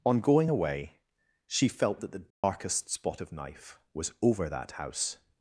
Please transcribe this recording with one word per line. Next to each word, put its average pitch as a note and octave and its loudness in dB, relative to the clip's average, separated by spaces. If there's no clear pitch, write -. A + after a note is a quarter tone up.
On B2 4
going D3 6
away, D2 -2
she - 2
felt G#2 0
that - -8
the G2 -12
darkest - -4
spot - -6
of - -10
knife - -14
was D#2+ -6
over G2+ 4
that C#2 -8
house. - -8